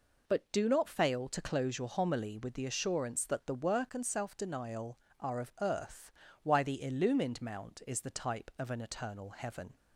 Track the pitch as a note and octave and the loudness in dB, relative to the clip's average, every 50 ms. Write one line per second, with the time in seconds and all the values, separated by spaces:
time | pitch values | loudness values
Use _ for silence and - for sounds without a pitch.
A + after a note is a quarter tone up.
0 | _ _ _ _ _ _ G3 - _ _ - G3+ G#3+ A3 C4 D#4 D#4 - - - | _ _ _ _ _ _ 0 0 _ _ 2 4 4 6 6 4 4 2 2 4
1 | E3+ C#3 B2+ B2 B2 - - - - - D#3+ C#3 C3 C3 B2 - B2+ A#2+ - - | 4 4 4 0 -2 -4 -6 -6 -4 0 2 2 2 2 0 -2 -4 -2 0 2
2 | F#3 F3+ D3+ A#2+ G#2+ G#2 G#2+ G#2+ A#2 B2+ A#2+ - C3 C3 - - - G3 F3+ D#3 | 2 2 2 0 0 -4 -6 -6 -6 -6 -4 -4 -4 -2 -2 0 0 2 2 2
3 | C3 A#2+ A#2+ - - - C#3 - _ - C3+ B2 C#3+ F3 G3+ A#3+ B3+ - - B3 | 0 0 -2 -4 0 0 -2 -2 _ -4 -4 0 2 2 2 2 0 -2 -4 -4
4 | B3 - - A3 G3+ G3 - - G#3 F#3 D#3+ B2+ B2 A2+ A2+ A2+ A2+ A#2 B2+ _ | -4 -2 -2 -2 -2 -4 -4 -6 -4 -4 -2 -4 -4 -4 -4 -4 -4 -6 -8 _
5 | _ _ _ _ - C3+ A#2+ B2 B2 - _ - G3+ G3 C#3+ - - - - - | _ _ _ _ -4 -2 0 -2 -2 -4 _ -2 0 0 0 0 -4 -8 -14 -18
6 | - - _ - - - - _ _ D3+ D3 C#3+ C#3 C#3 C3+ - - C3+ B2+ C3 | -18 -20 _ -20 -20 -20 -20 _ _ 4 6 6 6 2 -2 -2 -2 -2 2 4
7 | F3 A#3 C#4 C4+ E3+ B2 A#2+ - B2 A#2 G#2 G2 G#2 A2+ - - - - B2+ - | 4 6 6 4 2 2 -2 -4 -4 -6 -6 -6 -8 -10 -14 -12 -8 -6 -6 -4
8 | - C3 _ - - C3 A#2 A2 - - _ - C3+ A#2+ B2+ A#2 A2+ - - - | -4 -6 _ -4 -2 -2 -2 -2 -6 -12 _ -8 -4 -4 -4 -4 -4 -8 -6 -6
9 | B2 A2 G#2 G2+ F#2+ G2 - - - A#2+ - - F#2 G2+ - _ _ _ _ | -6 -6 -6 -8 -10 -10 -10 -8 -8 -8 -6 -8 -10 -12 -14 _ _ _ _